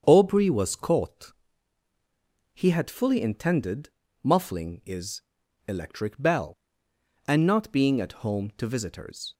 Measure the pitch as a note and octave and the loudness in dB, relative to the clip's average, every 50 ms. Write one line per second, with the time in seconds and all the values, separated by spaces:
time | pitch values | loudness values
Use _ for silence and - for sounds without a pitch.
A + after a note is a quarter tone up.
0 | _ - D3+ F#3+ G3+ F#3+ G3+ G3+ G3+ F#3+ C#3+ G2+ F#2+ - - - - - E3+ C3+ | _ 8 8 8 8 4 2 2 2 2 0 0 -2 -4 -6 -8 -2 0 0 0
1 | F2 - _ _ - - _ _ _ _ _ _ _ _ _ _ _ _ _ _ | 0 -4 _ _ -20 -20 _ _ _ _ _ _ _ _ _ _ _ _ _ _
2 | _ _ _ _ _ _ _ _ _ _ _ - - F3+ E3+ E3+ - - - - | _ _ _ _ _ _ _ _ _ _ _ 0 2 2 2 2 -2 -4 -4 -2
3 | B3 C4 C4+ A#3 A2 A2 G#2 _ - E3 F3+ D3+ G2+ F#2 G2 C3+ D3+ - _ _ | 0 0 0 0 0 -4 -4 _ -2 0 0 0 -2 -4 -8 -8 -10 -18 _ _
4 | _ _ _ _ - C3 E3+ F#3 F3+ - G2 E2+ E2 E2+ F2 - _ - F#2+ F2+ | _ _ _ _ 0 2 2 2 2 -4 -8 -8 -8 -8 -12 -14 _ -10 -10 -10
5 | F2 G#2 - - _ _ _ _ _ _ _ _ _ - G2+ F2+ D#2 - - - | -10 -10 -14 -16 _ _ _ _ _ _ _ _ _ -8 -8 -8 -8 -10 -8 -8
6 | G#2+ G#2+ - - C3+ D#3+ E3+ C3+ E2 D#2 - _ _ _ _ _ _ _ _ _ | -8 -8 -6 -2 0 0 0 0 -4 -8 -14 _ _ _ _ _ _ _ _ _
7 | _ _ _ _ _ - C#3+ D3+ D#3+ F3+ G#3 A3 G#3+ - - C#3 C3+ C#3 C3+ B2 | _ _ _ _ _ 0 2 4 4 4 2 0 -2 -2 0 2 2 2 2 0
8 | F#2+ - - - - A2 G#2 G2+ G2 G#2+ _ - B2 A2 B2+ B2 G2 E2+ - - | -2 -6 -10 -8 -4 -4 -2 -2 -4 -6 _ -8 -6 -4 -4 -6 -6 -8 -12 -12
9 | - - - - - - - | -16 -16 -16 -14 -16 -14 -14